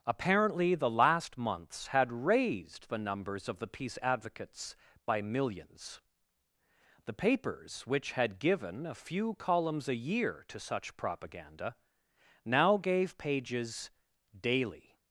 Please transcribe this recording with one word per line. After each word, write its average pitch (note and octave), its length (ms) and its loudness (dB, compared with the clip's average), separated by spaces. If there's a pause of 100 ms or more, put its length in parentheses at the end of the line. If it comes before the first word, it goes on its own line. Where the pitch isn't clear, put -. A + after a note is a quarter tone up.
Apparently F3+ 680 4
the C#3+ 140 2
last C3 480 4
months G2 500 -4
had C3 240 4
raised C#3 800 0
the A#2 80 -2
numbers G2 500 -4
of G#2+ 120 -4
the A2+ 80 -6
peace A#2+ 340 -8
advocates A2+ 760 -4 (300)
by A2 160 2
millions. G#2 800 -4 (1040)
The A2 80 -8
papers G2+ 760 -2
which C3+ 260 -2
had A2 260 0
given C3+ 460 0
a D3 100 -8
few G#3+ 400 -4
columns D#3+ 520 0
a C3+ 80 0
year B2 520 -2
to - 120 -12
such - 380 -6
propaganda E2+ 760 -6 (680)
now D#3 320 6
gave F#3 400 0
pages A#2+ 760 -4 (480)
daily. A#2+ 580 0 (120)